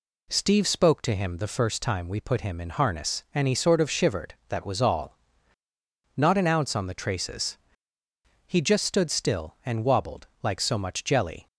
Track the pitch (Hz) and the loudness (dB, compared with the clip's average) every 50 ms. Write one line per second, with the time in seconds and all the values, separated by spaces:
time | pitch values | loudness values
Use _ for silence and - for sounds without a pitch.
0 | _ _ _ _ _ - - - - - 202 208 190 - - - 196 165 143 - | _ _ _ _ _ -6 -6 -2 2 4 4 4 4 2 2 4 4 4 4 4
1 | - - 107 95 101 90 90 85 101 101 - - 120 110 - - - 131 107 90 | 0 -2 -2 -2 -2 -4 -4 -4 -6 -6 -2 -2 -2 0 -2 -2 -2 -2 -2 -2
2 | 87 85 98 110 - - 131 110 - 104 85 85 85 90 - - 143 113 85 78 | -4 -4 -6 -6 -2 -2 -2 -2 -2 -6 -6 -6 -8 -8 -2 0 0 0 0 -4
3 | 73 - - - _ _ _ 147 139 135 131 - - 175 170 160 156 139 - - | -4 -6 -6 -6 _ _ _ 0 0 0 0 2 4 4 4 4 2 0 0 0
4 | 190 156 104 87 - - - _ _ _ - 90 - 104 95 98 123 110 87 78 | 2 2 0 -2 -8 -8 -18 _ _ _ -6 -6 -4 -6 -2 2 2 2 2 0
5 | - - _ _ _ _ _ _ _ _ _ _ _ _ _ _ _ _ _ _ | -4 -10 _ _ _ _ _ _ _ _ _ _ _ _ _ _ _ _ _ _
6 | _ _ _ - 139 165 190 202 185 160 165 160 143 - - 110 95 92 90 - | _ _ _ 2 2 4 4 4 2 2 2 2 0 0 -2 -4 -4 -4 -8 -6
7 | - 107 95 90 - - - - - - - _ _ _ _ _ _ _ _ _ | -4 -4 -2 -2 -4 -8 -6 -6 -6 -6 -6 _ _ _ _ _ _ _ _ _
8 | _ _ _ _ _ _ _ _ _ _ - 180 139 - 208 - - - - 208 | _ _ _ _ _ _ _ _ _ _ 0 2 4 4 2 2 2 0 0 0
9 | 180 151 - - - 151 110 85 78 78 _ _ _ 127 117 110 110 123 131 110 | 0 2 -2 -2 0 0 -2 -2 -4 -10 _ _ _ -4 -2 0 2 2 2 2
10 | - - - - - _ _ _ - 113 95 - - - 120 104 95 92 - - | 2 -2 -12 -12 -16 _ _ _ -4 -4 -2 -2 -2 -2 -2 -2 -2 -4 -6 -6
11 | - - 147 127 98 82 - - - _ _ | -2 0 0 0 0 -2 -6 -12 -18 _ _